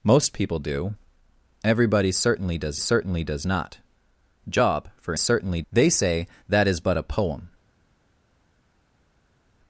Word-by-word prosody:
"Most - - +5
people 85 - -3
do; 75 +7 -5 0.7
everybody 105 -3 +3
certainly 95 -3 +1
does 75 0 -5
certainly 95 -3 0
does 75 +1 -6
not: 90 -3 -3 0.7
Job, - - +1
for - - -6
certainly." 90 -3 +1
"They 120 +7 +6
say 85 - +2 0.2
that 105 0 +4
is 95 -4 +1
but 90 -1 0
a 80 - -3
poem." 90 - -4
90 Hz, 120 wpm, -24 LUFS, 85-105 Hz, 0.7 s, They